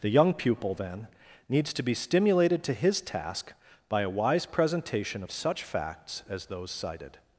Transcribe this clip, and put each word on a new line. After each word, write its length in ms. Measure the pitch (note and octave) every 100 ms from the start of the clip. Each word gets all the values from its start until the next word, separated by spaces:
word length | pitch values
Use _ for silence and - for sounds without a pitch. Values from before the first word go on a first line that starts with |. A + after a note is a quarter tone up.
The 80 | G#2+
young 240 | B2+ F3
pupil, 400 | F3 B2+ A2+ G2
then, 340 | F#2+ F#2+ F#2 A2 _ - - _
needs 260 | C3+ D3
to 100 | -
be 100 | B2
stimulated 680 | A#2 - F3 G#3 F3+ E3+ F3
to 100 | -
his 280 | C3 F3+ G3+
task 520 | - E2+ D#2+ - - - _ - _
by 140 | G#2
a 80 | G2
wise 360 | F#2+ A2+ E3+
presentation 800 | - - D#3+ E3+ - A2 G2+ G#2+
of 100 | F#2
such 300 | - D#3 F#3
facts 600 | - F2 D#2 D#2 - - -
as 180 | F#2+ -
those 240 | F#2 F2+
cited. 500 | - F2+ E2 C#2 - _